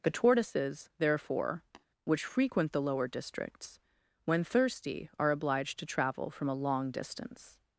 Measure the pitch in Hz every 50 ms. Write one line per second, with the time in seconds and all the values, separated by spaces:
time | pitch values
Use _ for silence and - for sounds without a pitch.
0 | - 160 - - - 240 247 233 214 - - - 139 139 143 - - - _ _
1 | 160 151 151 147 - - 135 127 67 64 - - _ _ - - _ _ _ _
2 | _ 160 156 151 - - - 254 269 247 - 190 160 151 - 147 139 143 135 135
3 | 127 127 - 123 139 - - - - - _ _ - - - _ _ _ _ _
4 | _ _ _ _ _ - 165 170 170 - - 247 262 254 - - - 143 - 73
5 | - - - - 147 151 147 147 151 143 135 135 139 - - - 160 - - -
6 | 131 131 - - - - - - 151 139 135 135 139 139 135 131 135 131 123 -
7 | - - - - - - - - - - - _ _ _ _